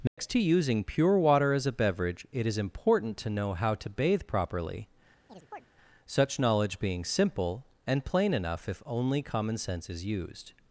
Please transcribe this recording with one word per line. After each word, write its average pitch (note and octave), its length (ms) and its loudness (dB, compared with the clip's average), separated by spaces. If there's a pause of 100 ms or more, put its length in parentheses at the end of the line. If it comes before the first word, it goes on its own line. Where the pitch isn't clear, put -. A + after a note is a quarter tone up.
Next - 280 -8
to B3 80 2
using D#3 440 4
pure F3+ 340 2
water C#3+ 360 6
as C3+ 140 0
a C3 40 2
beverage F#2+ 600 0
it A#2 160 -2
is G#2+ 100 0
important G#3 600 0
to - 100 -6
know G2+ 240 -2
how G#2+ 220 0
to - 140 -10
bathe D#3 380 0
properly, F#2 600 -2 (1200)
such - 320 0
knowledge G#2+ 400 2
being F2+ 260 -2
simple G#2+ 600 0 (240)
and C3+ 180 0
plain F#3+ 260 0
enough E2+ 360 -2
if F#2+ 180 -6
only C3 380 -2
common A2 340 -2
sense F2+ 320 -6
is F2 160 -8
used. G2 460 -6 (180)